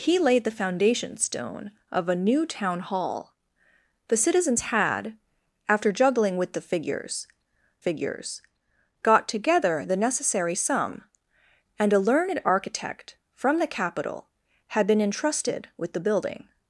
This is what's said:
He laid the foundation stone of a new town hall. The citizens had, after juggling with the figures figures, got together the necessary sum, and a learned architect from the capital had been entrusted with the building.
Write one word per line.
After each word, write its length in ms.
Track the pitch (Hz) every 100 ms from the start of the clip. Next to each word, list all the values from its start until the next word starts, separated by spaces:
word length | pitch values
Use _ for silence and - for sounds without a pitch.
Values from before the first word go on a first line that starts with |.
He 160 | - 359
laid 280 | 294 247
the 120 | 220 220
foundation 600 | 190 175 208 240 - -
stone 520 | - - 107 - 208 _ _
of 180 | - 175
a 60 |
new 320 | 180 190 277 330
town 320 | - 196 175
hall. 560 | 190 190 156 107 - _ _ _ _ _ _ _ -
The 100 | 220
citizens 440 | 330 359 339 240
had, 540 | - 220 170 101 226 - _ _ _ _ -
after 220 | 208 214
juggling 460 | 185 262 247 208 180
with 160 | 180
the 140 | 165 -
figures 600 | 175 139 - - - - _ _ _ _ _
figures, 600 | 185 156 139 - - - _ _ _ _ _ _
got 240 | 220 220 -
together 600 | 214 220 339 185 160 180
the 100 | 190
necessary 600 | 233 254 277 202 170 175
sum, 480 | - 247 98 - _ _ _ _ _ _ _ _
and 140 | 208
a 60 | 202
learned 420 | 196 285 370 349
architect 720 | - 185 - - - - - - _
from 260 | _ 254 320
the 80 | 311
capital 600 | - 180 160 - - _ _ _ _ _ 220
had 100 | 202
been 140 | 214
entrusted 680 | 208 202 302 302 - - - -
with 160 | 175
the 100 | 180
building. 460 | 185 202 - - - _